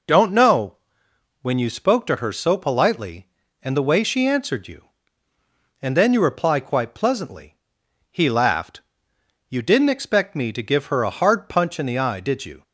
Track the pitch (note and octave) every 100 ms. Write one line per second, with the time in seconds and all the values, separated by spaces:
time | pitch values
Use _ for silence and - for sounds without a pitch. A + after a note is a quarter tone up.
0 | - D#3+ G#3+ G#3 B3+ C#3+ G2+ _ _ _
1 | _ _ _ _ B2+ B2+ A#2+ - F#3 A#3+
2 | - C3 A2+ - E3 F#3+ D3 B2+ F3+ G3
3 | G2 E2+ - _ _ _ C3 C3+ C3+ E3+
4 | A3 B3+ C4 C#4 C4+ A#2+ F2 D#2+ _ _
5 | _ _ _ _ _ _ _ _ C3+ C3+
6 | A#3 B3 D#3+ - E3 D3 C3+ C3+ A#2 -
7 | A3+ B3+ D#3+ F2 D2 _ _ _ _ _
8 | _ - D3+ A#2 A#2+ D#2+ - - _ _
9 | _ _ _ _ _ B2+ A#2 A#3+ C#4+ C4+
10 | - G#3 G3 D3+ A#2 A2 G#2 C#3 - C3+
11 | G#2+ - F#3 G#3+ - F3+ F3 - C3+ B2
12 | C3 G2 F#2+ C3 E2+ C2+ _